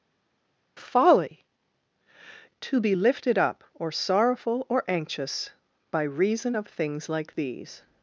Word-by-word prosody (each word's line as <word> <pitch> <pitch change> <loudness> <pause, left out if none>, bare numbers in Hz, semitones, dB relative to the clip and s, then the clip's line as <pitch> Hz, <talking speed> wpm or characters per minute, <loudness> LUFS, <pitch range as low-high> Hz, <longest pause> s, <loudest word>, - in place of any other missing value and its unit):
Folly! - - +4 1.2
to 265 -3 0
be 215 -3 +2
lifted 230 +3 +2
up, - - +1
or 165 -1 -6
sorrowful, 235 +7 +1
or 255 +2 +1
anxious, 155 -6 -3 0.4
by 155 -2 -1
reason 215 - 0
of 210 -1 -4
things 150 -2 -5
like 160 -1 -5
these! 135 -6 -7
190 Hz, 110 wpm, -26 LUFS, 155-235 Hz, 1.2 s, Folly